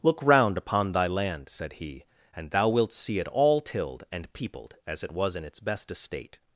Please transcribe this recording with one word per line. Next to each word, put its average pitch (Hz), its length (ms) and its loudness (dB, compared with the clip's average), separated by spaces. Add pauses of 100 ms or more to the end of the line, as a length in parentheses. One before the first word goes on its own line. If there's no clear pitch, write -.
"Look 160 200 4
round 131 340 8
upon 101 360 0
thy 90 120 4
land," 90 420 -2
said - 260 -10
he, 73 320 -12 (280)
"and 80 160 -12
thou 101 200 2
wilt 113 220 2
see - 280 -4
it 85 80 -4
all 147 340 4
tilled 76 500 -6
and 85 220 -10
peopled - 440 -12 (100)
as 78 160 -8
it 85 80 -10
was 90 240 -2
in 80 100 -8
its - 140 -16
best 104 320 -6
estate." - 480 -10 (160)